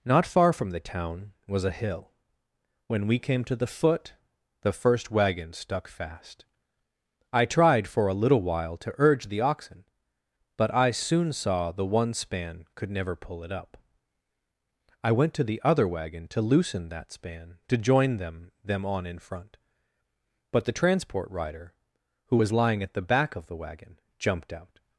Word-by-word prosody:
Not 160 Hz, +8 st, +5 dB
far 175 Hz, -1 st, +6 dB
from 100 Hz, -, -5 dB
the 85 Hz, -, -6 dB
town 90 Hz, +4 st, -8 dB
was 100 Hz, -1 st, -2 dB
a 95 Hz, -, 0 dB
hill. 85 Hz, -, -6 dB, 0.8 s
When 105 Hz, -3 st, -1 dB
we 115 Hz, +3 st, +2 dB
came 125 Hz, -1 st, -1 dB
to 130 Hz, -, -2 dB
the 125 Hz, +1 st, -2 dB
foot 160 Hz, +6 st, 0 dB, 0.5 s
the -, -, +1 dB
first 120 Hz, 0 st, +2 dB
wagon 95 Hz, -6 st, +1 dB
stuck -, -, -7 dB
fast. -, -, -13 dB, 0.9 s
I 120 Hz, -1 st, +5 dB
tried 165 Hz, -, +5 dB
for 95 Hz, -, +1 dB
a 95 Hz, 0 st, -1 dB
little 125 Hz, +3 st, +5 dB
while 85 Hz, -1 st, -3 dB
to -, -, -9 dB
urge 140 Hz, -7 st, +5 dB
the 105 Hz, +1 st, -3 dB
oxen, 125 Hz, -10 st, -2 dB, 0.7 s
but 110 Hz, 0 st, +1 dB
I 125 Hz, +1 st, +4 dB
soon 165 Hz, +7 st, +1 dB
saw 90 Hz, -8 st, -1 dB
the 95 Hz, +2 st, -4 dB
one 115 Hz, +4 st, +1 dB
span 85 Hz, -5 st, -6 dB
could 105 Hz, -, -8 dB
never 95 Hz, -3 st, -4 dB
pull 85 Hz, 0 st, -13 dB
it 85 Hz, -, -13 dB
up. -, -, -10 dB, 1.3 s
I 115 Hz, -, +2 dB
went 145 Hz, +8 st, +3 dB
to 145 Hz, -, +1 dB
the 110 Hz, -2 st, -4 dB
other 150 Hz, -2 st, +5 dB
wagon 85 Hz, -1 st, -8 dB
to 115 Hz, -, -2 dB
loosen 110 Hz, -, +2 dB
that 80 Hz, -2 st, -12 dB
span 85 Hz, 0 st, -14 dB
to 125 Hz, -, +3 dB
join 130 Hz, +2 st, +4 dB
them 85 Hz, -1 st, -11 dB
them 100 Hz, -1 st, -3 dB
on 95 Hz, -2 st, -3 dB
in 85 Hz, 0 st, -10 dB
front, 95 Hz, +4 st, -14 dB, 0.9 s
but -, -, +2 dB
the -, -, -3 dB
transport 180 Hz, 0 st, +1 dB
rider, 85 Hz, -1 st, -9 dB, 0.5 s
who 125 Hz, -, +2 dB
was 110 Hz, -1 st, +3 dB
lying 115 Hz, -3 st, +3 dB
at 95 Hz, -, -7 dB
the 95 Hz, -3 st, -5 dB
back 140 Hz, +4 st, +3 dB
of 80 Hz, -, -11 dB
the 85 Hz, -, -11 dB
wagon, 80 Hz, -2 st, -14 dB, 0.2 s
jumped -, -, -3 dB
out. -, -, -17 dB
100 Hz, 175 wpm, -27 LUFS, 85-125 Hz, 1.3 s, far